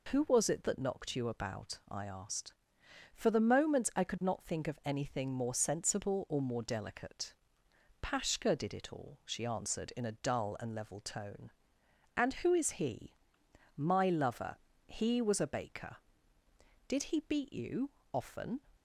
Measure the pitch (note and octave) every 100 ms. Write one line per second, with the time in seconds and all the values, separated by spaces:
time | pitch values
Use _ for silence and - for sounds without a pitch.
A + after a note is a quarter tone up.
0 | - C4+ D4+ B3 F#3 D#3+ - - C3 -
1 | - C3 A#2 A2 G2+ G2+ G#2 - _ G2+
2 | G2+ F#2+ G2+ - - _ _ _ - -
3 | - - A3+ A3 A3+ C4 D#4 D4 - -
4 | F3+ F#3 F#3 - - D#3+ D#3 D3 C#3+ C#3+
5 | C#3+ C#3+ C3+ B2+ B2 B2 - D#3 - G#3
6 | G3+ G3 F3+ D3 C3 A#2+ A2+ A2+ G2 -
7 | - - - - _ _ _ _ _ _
8 | - C4+ - - A#3 E3 G#2 G2+ - G2
9 | G2 - - - A#2 G#2+ G#2 - - -
10 | A#2 A2 C3+ B2 G#2 G#2 A#2 A2 G#2+ G2
11 | - A2+ G#2 - A#2 _ _ _ _ _
12 | _ - B3 - F4 F4+ D4 - C#3 -
13 | - _ _ _ _ _ - - D3+ F#3
14 | F#3+ E3 C3 - - - _ _ - -
15 | A3+ A#3+ G#3+ G3 D3 A2 - - - -
16 | _ _ _ _ _ _ - _ _ C4+
17 | - D#4 - D4+ C4+ - A#2 D#3 C#4 _
18 | _ C3 - - - B3+ - _